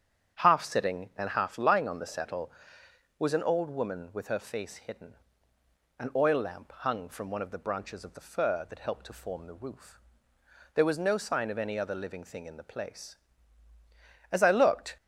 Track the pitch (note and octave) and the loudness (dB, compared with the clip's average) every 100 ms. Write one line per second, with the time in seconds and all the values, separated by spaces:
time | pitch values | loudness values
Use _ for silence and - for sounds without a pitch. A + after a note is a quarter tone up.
0 | _ _ _ - F3+ D#3+ - - F#2+ F2+ | _ _ _ 4 6 6 4 0 0 -4
1 | G2 - G2 A2+ F#2+ - B2+ G3 B2 F2 | -8 -6 -2 -2 -2 2 2 4 0 -6
2 | E2 - D#2+ F2+ D#2+ - - - - _ | -8 -8 -6 -6 -8 -12 -20 -20 -20 _
3 | _ _ D3+ D#3 - E3+ E3 C#3 A2 F2+ | _ _ -2 0 2 0 -2 -4 -4 -4
4 | E2+ G2+ - G#2+ - A2+ G2 - - - | -6 -8 -2 -4 -2 -8 -8 -12 -12 -12
5 | E2+ - _ _ _ _ _ _ _ - | -16 -20 _ _ _ _ _ _ _ -10
6 | B2+ C3 D3+ D3 F#2+ F2+ F#2 - C3 A2 | -4 2 4 4 -2 -8 -18 -4 -2 -2
7 | F2 - G2 G2+ F#2 F#2+ G#2+ G2 G2+ G2 | -6 -10 -6 -4 -6 -6 -2 -4 -4 -12
8 | F#2 - - - C#3+ F2 E2+ - - G2+ | -12 -16 -8 0 0 0 -4 -6 -6 -6
9 | - - - F2 E2+ F2 B2+ - - - | -10 -12 -8 -8 -10 -12 -12 -12 -20 -20
10 | _ _ _ _ _ - - - D#3 D#3 | _ _ _ _ _ -20 -2 4 4 4
11 | F#3 G#3 - C#3+ A2+ G#2+ G#2+ G#2+ G2 F#2+ | 2 0 0 0 0 0 -2 0 -2 -4
12 | F#2+ F2+ F2 F2+ E2 D#2 - B2+ G2 - | -6 -8 -10 -12 -12 -14 -12 -8 -8 -10
13 | - - _ _ _ - - - - - | -18 -20 _ _ _ -20 -20 -20 -20 -20
14 | - - - F#3 F#3+ G3+ C4+ - - - | -20 -20 -4 4 6 8 6 6 -6 -14